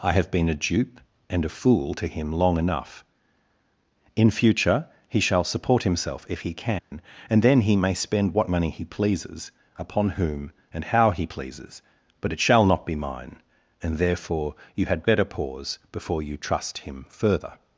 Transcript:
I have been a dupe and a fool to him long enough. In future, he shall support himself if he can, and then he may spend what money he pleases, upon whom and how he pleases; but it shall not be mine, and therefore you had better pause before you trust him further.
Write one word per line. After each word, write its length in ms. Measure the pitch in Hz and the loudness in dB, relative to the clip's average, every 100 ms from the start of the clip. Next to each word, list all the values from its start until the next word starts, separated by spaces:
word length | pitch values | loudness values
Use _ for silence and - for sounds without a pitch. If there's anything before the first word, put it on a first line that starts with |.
I 100 | 92 | 2
have 180 | 90 85 | 2 2
been 180 | 90 82 | 0 0
a 60 | |
dupe 440 | 76 - 90 127 - _ _ _ | -2 -2 0 -2 -8 _ _ _
and 160 | 87 | -2
a 40 | 78 | -2
fool 440 | - 127 104 71 | 0 2 2 0
to 140 | - 82 | -6 -6
him 260 | 82 76 | -4 -4
long 240 | 80 90 82 | 2 2 2
enough. 480 | 87 76 - - _ _ _ _ _ _ _ _ _ _ _ | 0 -2 -6 -20 _ _ _ _ _ _ _ _ _ _ _
In 160 | - 113 | 4 4
future, 560 | - 113 107 - 117 165 _ _ | 6 2 4 2 0 -2 _ _
he 120 | 113 | -2
shall 240 | - 92 | 2 0
support 400 | 87 - - 123 | 0 -4 0 0
himself 420 | 98 87 - 65 - | 2 -2 -4 -10 -10
if 140 | 87 | -8
he 120 | 90 | -8
can, 480 | 85 - 98 _ 76 - - - | -6 -6 -6 _ -18 -18 -20 2
and 140 | 110 | 4
then 180 | 117 139 | 6 6
he 140 | 107 | 4
may 180 | 104 92 | 4 2
spend 400 | 90 - 104 101 | -2 -2 0 2
what 160 | 92 - | 0 0
money 220 | 87 82 | 0 -2
he 160 | - | -4
pleases, 680 | - - 104 87 - - - _ _ - | -12 -2 0 0 -4 -14 -16 _ _ -16
upon 340 | 85 104 104 | -6 -2 -2
whom 420 | 90 82 73 73 _ _ | 0 -2 -2 -10 _ _
and 120 | 87 | -10
how 260 | - 117 113 | -2 4 4
he 160 | 85 82 | 2 -6
pleases; 540 | - 65 67 65 - _ _ _ _ | -8 -12 -14 -18 -20 _ _ _ _
but 100 | - | -6
it 80 | 82 | -2
shall 260 | - 117 | 4 6
not 200 | 101 90 | 6 4
be 100 | - | 0
mine, 460 | 78 71 64 64 - _ _ _ _ | -6 -6 -10 -14 -18 _ _ _ _
and 140 | 85 78 | -6 0
therefore 580 | 87 87 - 82 73 - - | 0 0 -4 -4 -4 -10 -12
you 120 | - | -4
had 200 | 95 85 | -2 0
better 200 | 113 104 | 2 2
pause 540 | 98 - 69 65 69 - _ | 0 -4 -8 -8 -12 -12 _
before 300 | - - 80 | -12 -6 -6
you 160 | 73 73 | -4 -10
trust 400 | - - - - | -4 -4 -4 -12
him 280 | 78 67 69 | -12 -14 -16
further. 480 | - 107 90 - - _ | -2 0 0 -4 -18 _